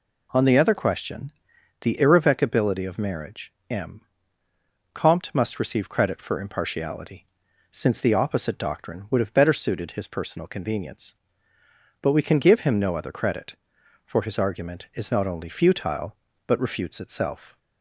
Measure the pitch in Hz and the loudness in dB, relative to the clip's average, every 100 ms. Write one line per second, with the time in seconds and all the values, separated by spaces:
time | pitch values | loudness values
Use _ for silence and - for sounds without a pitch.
0 | _ _ _ 131 131 127 175 208 107 90 | _ _ _ 4 6 6 6 2 0 -2
1 | - - 139 _ _ _ _ _ 117 113 | -6 -10 -12 _ _ _ _ _ -2 4
2 | 139 165 151 135 127 117 104 95 92 92 | 6 6 6 2 2 2 0 0 -4 -4
3 | 104 82 73 - - _ _ 107 85 87 | -4 -4 -8 -14 -20 _ _ -8 -8 -14
4 | _ _ _ _ _ _ _ _ _ - | _ _ _ _ _ _ _ _ _ 2
5 | 156 175 - 139 117 - 113 110 98 - | 2 2 0 0 0 -2 -2 -2 -4 0
6 | 101 87 - 80 98 - 85 - 80 - | 0 -2 -6 -6 -4 -6 -6 -6 -8 -10
7 | 87 95 _ _ _ _ _ - 135 110 | -14 -18 _ _ _ _ _ -2 0 2
8 | 123 104 139 123 - - 78 76 - 85 | 2 2 2 -2 -4 -4 -6 -6 -10 -14
9 | 101 127 110 - 147 147 - 85 85 - | -2 -2 2 4 4 2 -2 -4 -6 -8
10 | - - 85 - 78 104 92 107 78 - | -8 -8 -8 -8 -10 -8 -6 -6 -6 -12
11 | - _ _ _ _ _ _ _ _ _ | -14 _ _ _ _ _ _ _ _ _
12 | 139 151 - 151 160 226 151 104 98 85 | 2 2 4 4 6 4 4 0 0 -4
13 | 69 - 107 82 - - _ _ _ _ | -8 -4 -4 -4 -12 -20 _ _ _ _
14 | _ 113 107 107 98 92 85 87 - - | _ -2 0 -2 -2 -4 -10 -12 -14 -10
15 | 107 113 98 85 87 - 170 180 87 71 | -2 -2 -2 -6 -10 2 2 2 -2 -6
16 | 87 _ _ _ - 123 127 - 90 - | -8 _ _ _ -2 -2 0 -4 -8 -8
17 | 98 - 82 - - _ _ _ | -8 -4 -4 -6 -18 _ _ _